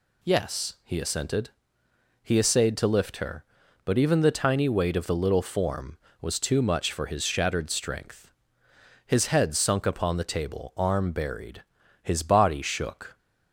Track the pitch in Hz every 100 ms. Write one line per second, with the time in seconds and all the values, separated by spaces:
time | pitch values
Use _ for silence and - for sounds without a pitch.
0 | _ _ 175 175 - - - - _ 85
1 | - 80 69 98 113 _ _ _ _ _
2 | _ _ - 113 107 127 113 110 107 107
3 | - - 65 76 _ _ _ _ - 98
4 | 147 165 156 151 135 135 143 104 87 87
5 | - 87 95 95 - 101 85 65 65 76
6 | _ _ 82 - - 131 117 85 - -
7 | 73 73 - - 87 87 78 - - -
8 | - - - _ _ _ _ _ - -
9 | _ 123 - 156 95 76 - 101 98 -
10 | 87 87 82 82 73 - - - 92 98
11 | 92 82 73 64 - - - _ _ _
12 | - 82 80 104 98 71 69 - 60 -
13 | - _ _ _ _